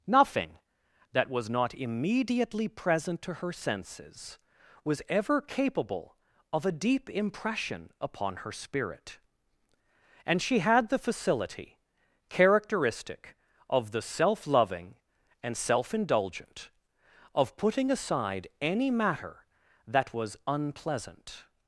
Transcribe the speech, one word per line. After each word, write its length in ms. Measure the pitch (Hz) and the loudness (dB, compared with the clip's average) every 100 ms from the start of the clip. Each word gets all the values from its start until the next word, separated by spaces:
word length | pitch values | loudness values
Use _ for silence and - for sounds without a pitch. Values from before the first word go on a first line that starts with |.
| - | 6
Nothing 520 | 262 277 - 80 - _ _ _ _ _ | 6 6 2 -4 -12 _ _ _ _ _
that 160 | 127 123 | 0 2
was 200 | 127 107 | -2 0
not 240 | 123 120 | 0 0
immediately 920 | - 127 117 160 247 240 247 233 208 220 | -2 -6 -2 0 0 0 0 0 -2 -6
present 540 | - 185 160 180 170 | -4 0 0 0 -6
to 120 | - | -8
her 160 | 160 175 | -6 -6
senses 880 | - - 101 87 - 73 - - - _ _ - - | -4 -4 -4 -6 -16 -18 -18 -18 -18 _ _ -20 -8
was 180 | 151 147 - | -4 -4 0
ever 320 | 185 208 294 | -2 2 0
capable 760 | 285 - 269 - 107 92 - _ _ _ _ | 0 -2 0 0 -4 -6 -8 _ _ _ _
of 120 | 156 | -2
a 60 | 180 | -2
deep 380 | 156 214 262 - | 0 0 0 -2
impression 840 | 190 208 - 220 220 - 90 82 _ | -4 -4 -4 -6 -4 -6 -8 -12 _
upon 360 | 143 - 98 92 | -8 -2 -4 -4
her 140 | 107 | -10
spirit, 680 | - - 143 104 - - - _ _ _ _ _ _ _ _ _ - | -12 -6 -4 -4 -6 -16 -20 _ _ _ _ _ _ _ _ _ -12
and 160 | - 175 | -2 0
she 180 | - 247 | 2 2
had 300 | 170 233 226 | 4 4 4
the 100 | 269 | -2
facility 760 | - - - 135 92 - - _ _ _ _ _ _ | -2 -2 0 0 -2 -8 -14 _ _ _ _ _ _
characteristic 1040 | - 185 208 - 202 127 - - - - - _ _ - | 6 6 6 2 0 0 -2 -12 -14 -16 -20 _ _ 0
of 220 | 131 110 | 0 2
the 100 | 110 | -4
self 460 | - - 175 214 151 | -4 2 2 2 4
loving 480 | 135 107 87 90 - _ _ _ _ | 6 6 0 -10 -20 _ _ _ _
and 140 | 123 117 | -6 -4
self 360 | - 120 123 | 2 2 2
indulgent 760 | 220 196 117 95 - - - - _ _ _ _ - - | -2 2 2 2 -8 -16 -20 -20 _ _ _ _ -20 -4
of 220 | 151 127 - | 0 0 2
putting 340 | 208 269 262 | 0 2 0
aside 560 | 269 - 151 104 98 92 _ | 0 0 -2 0 -4 -8 _
any 280 | 147 202 269 | -2 0 0
matter 560 | 233 214 156 87 - _ _ _ _ - | 2 0 0 -8 -14 _ _ _ _ 2
that 260 | 135 127 | 2 2
was 240 | 117 110 - - | -4 -4 -4 -2
unpleasant. 1000 | 147 147 - 165 135 - 85 - - - _ | 0 -2 -4 -4 -4 -6 -16 -16 -18 -20 _